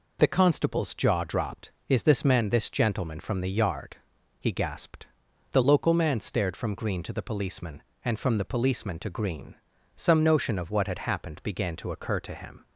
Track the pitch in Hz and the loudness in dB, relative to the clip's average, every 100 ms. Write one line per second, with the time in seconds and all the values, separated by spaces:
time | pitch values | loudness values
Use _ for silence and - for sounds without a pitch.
0 | _ - 143 - 185 - 131 110 104 - | _ 0 2 6 4 4 0 0 -4 0
1 | 117 87 87 95 73 - - _ _ 131 | 2 2 0 -2 -2 -8 -18 _ _ 2
2 | - 143 139 127 107 117 - - 113 101 | 4 4 4 2 2 0 0 0 0 0
3 | 82 78 - 95 92 101 101 69 - - | -4 -6 -4 -2 -2 0 0 0 -10 -18
4 | _ _ _ _ 113 98 82 73 - - | _ _ _ _ -2 0 -4 -4 -10 -12
5 | - _ _ _ _ 135 123 147 165 170 | -20 _ _ _ _ 2 4 4 4 2
6 | 160 120 - 123 95 - 110 101 110 92 | 2 0 0 0 0 0 -4 -2 -2 -2
7 | 87 107 - 104 98 - 85 71 _ _ | -4 -6 -4 -4 -2 -4 -6 -10 _ _
8 | 123 110 135 110 - 123 131 123 101 82 | -4 -2 0 0 0 0 0 0 -4 -6
9 | 104 90 104 76 58 - _ _ _ - | -6 -2 -4 -4 -10 -18 _ _ _ -2
10 | - 160 156 156 - 98 85 104 98 92 | 4 4 6 2 2 -2 0 0 0 -2
11 | - 98 87 78 - 98 92 82 90 80 | -2 -4 -6 -8 -6 -4 -4 -4 -6 -6
12 | - 98 - - - - _ | -4 -4 -4 -12 -12 -18 _